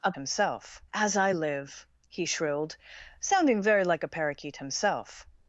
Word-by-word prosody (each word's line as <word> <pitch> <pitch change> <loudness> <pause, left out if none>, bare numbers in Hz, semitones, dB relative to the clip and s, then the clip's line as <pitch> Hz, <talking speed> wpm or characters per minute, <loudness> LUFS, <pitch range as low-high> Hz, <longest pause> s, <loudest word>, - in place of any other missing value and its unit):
"A 195 - +3
himself 140 +8 -2
as 210 -1 +2
I 195 0 +4
live!" 145 -5 -4 0.2
he 175 - -5
shrilled, 155 -1 -2 0.4
sounding 290 - +4
very 205 -3 +5
like 170 -2 +1
a - - -2
parakeet 150 -2 -5
himself. 135 - -2
165 Hz, 140 wpm, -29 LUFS, 145-200 Hz, 0.4 s, very